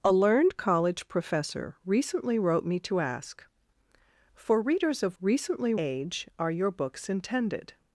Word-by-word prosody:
A 195 - +6
learned 220 - +6
college 175 -1 +1
professor 165 -3 -3
recently 245 - +1
wrote 170 -4 +2
me 175 +1 -1
to 185 0 -1
ask: 130 -7 -5 0.9
"For 225 0 +2
readers 305 - +1
of 185 -2 -1
recently 245 - +1
age 140 +2 -4
are 165 -1 -1
your 190 +4 0
books 140 -1 -6
intended?" 210 +4 -3
195 Hz, 135 wpm, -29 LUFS, 170-240 Hz, 0.9 s, A